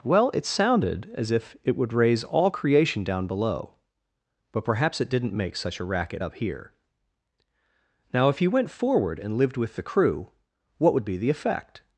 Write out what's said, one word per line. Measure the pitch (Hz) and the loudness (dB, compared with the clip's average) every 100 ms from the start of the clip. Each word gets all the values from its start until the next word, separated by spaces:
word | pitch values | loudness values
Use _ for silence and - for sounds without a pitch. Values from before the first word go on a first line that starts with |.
"Well, | 120 190 254 | 2 2 4
it | - | 0
sounded | - - 214 240 98 87 147 | -4 0 4 4 2 -2 -8
as | 226 113 | -6 0
if | 113 - - | -2 -2 -4
it | - | -2
would | 127 120 | 0 0
raise | 117 117 117 | 2 4 2
all | - 151 185 | 0 0 0
creation | - 147 143 160 107 | 0 4 4 4 0
down | 95 92 92 | -2 -2 -2
below, | 98 110 82 - _ _ _ _ _ _ _ _ | -2 -2 -4 -8 _ _ _ _ _ _ _ _
but | 113 | -4
perhaps | - 110 156 - | -2 0 0 -2
it | 120 | -2
didn't | 127 120 | 0 -2
make | 98 90 | -2 -4
such | - 90 - | -4 -8 -6
a | |
racket | 90 92 87 80 | -4 -4 -4 -6
up | 82 | -8
here. | - 107 69 - _ _ _ _ _ _ _ _ _ _ _ _ _ _ | -6 -6 -6 -14 _ _ _ _ _ _ _ _ _ _ _ _ _ _
Now, | 127 135 | 2 2
if | 139 | 2
you | 180 | 0
went | 254 240 | 2 -2
forward | - 247 247 92 85 | -4 0 2 0 -4
and | 104 110 | -4 0
lived | 131 127 | 0 0
with | 113 | -4
the | - | -6
crew, | - - 147 73 - _ _ _ _ _ | -2 2 2 0 -8 _ _ _ _ _
what | 160 | 2
would | 131 | 2
be | 107 92 | -2 -2
the | 117 | -2
effect? | 151 233 - - - _ | -2 -4 -4 -8 -20 _